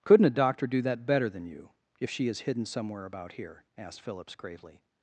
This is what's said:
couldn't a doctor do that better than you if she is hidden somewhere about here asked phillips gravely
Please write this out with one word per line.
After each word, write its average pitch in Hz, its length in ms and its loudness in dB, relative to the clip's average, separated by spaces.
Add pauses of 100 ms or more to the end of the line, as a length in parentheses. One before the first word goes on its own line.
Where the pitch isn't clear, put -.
couldn't 208 220 10
a 143 60 6
doctor 131 360 0
do 127 140 0
that 120 240 -2
better 127 240 2
than 92 160 -10
you 76 240 -16 (300)
if 131 100 -4
she 123 200 -2
is 104 120 -6
hidden 120 240 -4
somewhere 104 400 -8
about 92 280 -12
here 82 320 -14 (120)
asked 92 240 -16
phillips 92 340 -12
gravely 85 460 -16 (220)